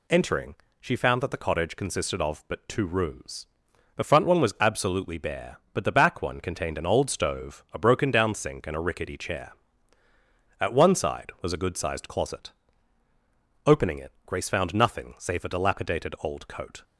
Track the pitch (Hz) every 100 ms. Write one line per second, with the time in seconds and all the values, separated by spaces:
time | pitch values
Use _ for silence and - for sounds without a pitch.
0 | _ 175 - 73 64 - _ _ - 123
1 | 127 123 131 - - 85 82 - 98 92
2 | - 95 78 78 _ - - - 92 92
3 | 85 69 - - - _ _ _ _ -
4 | - 151 160 175 120 - 107 107 101 92
5 | 90 82 78 69 62 - _ - 101 135
6 | 165 - 71 67 - 82 82 78 82 117
7 | 143 - 78 67 67 - _ - 113 123
8 | 143 120 110 104 71 69 - 78 87 -
9 | 82 71 - 78 62 - _ _ _ _
10 | _ _ _ _ _ _ 101 120 175 185
11 | 80 62 - - 90 87 92 87 76 69
12 | - - 78 - - _ _ _ _ _
13 | _ _ _ _ _ _ - 151 101 71
14 | 65 _ - 92 - 101 92 104 117 -
15 | 60 - - 90 - 90 95 - 95 82
16 | 80 - 78 73 - - 67 - _